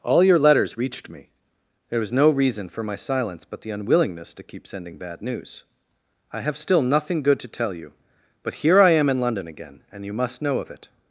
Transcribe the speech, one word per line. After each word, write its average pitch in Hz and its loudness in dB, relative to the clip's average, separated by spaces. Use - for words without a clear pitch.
All 143 4
your 185 6
letters 139 4
reached 127 -6
me; 82 -18
there 117 -2
was 104 -4
no 143 6
reason 123 -2
for - -10
my 107 -4
silence 107 -4
but - -12
the 110 -8
unwillingness 104 -2
to 95 -16
keep - -16
sending 87 -12
bad 85 -12
news. 117 -8
I 107 -6
have 139 -4
still 180 2
nothing 147 0
good 139 2
to 127 -14
tell 117 -4
you, 80 -12
but - -8
here 180 4
I 180 8
am 151 4
in 131 0
London 113 -2
again, 78 -14
and 101 -12
you 101 -8
must 120 -4
know 143 -2
of 95 -6
it. - -18